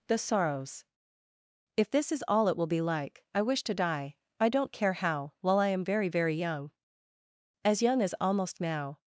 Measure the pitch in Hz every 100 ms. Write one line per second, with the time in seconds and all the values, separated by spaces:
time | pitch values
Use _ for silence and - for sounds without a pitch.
0 | - 226 - 214 170 139 135 - _ _
1 | _ _ _ _ _ _ _ - 214 285
2 | 294 294 - 214 208 170 165 165 165 160
3 | 143 - _ 202 214 269 - 202 175 151
4 | 139 - _ _ 226 262 269 - 202 180
5 | 180 151 143 _ 185 196 202 190 180 208
6 | 190 170 165 156 170 151 147 _ _ _
7 | _ _ _ _ _ _ 208 214 233 262
8 | 190 - 185 202 185 - 165 156 143 147
9 | _